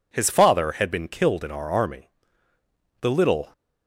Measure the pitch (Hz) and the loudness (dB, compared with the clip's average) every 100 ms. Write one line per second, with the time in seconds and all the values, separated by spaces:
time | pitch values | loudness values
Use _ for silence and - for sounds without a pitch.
0 | _ - 110 - 196 90 78 - 101 90 | _ -4 0 4 6 4 -2 -2 -2 -2
1 | 82 - 170 90 73 73 76 98 101 65 | -8 -2 -2 -2 -6 -8 -2 -2 -2 -6
2 | _ _ _ _ _ _ _ _ _ _ | _ _ _ _ _ _ _ _ _ _
3 | 123 143 165 80 73 _ _ _ | -2 0 2 0 -4 _ _ _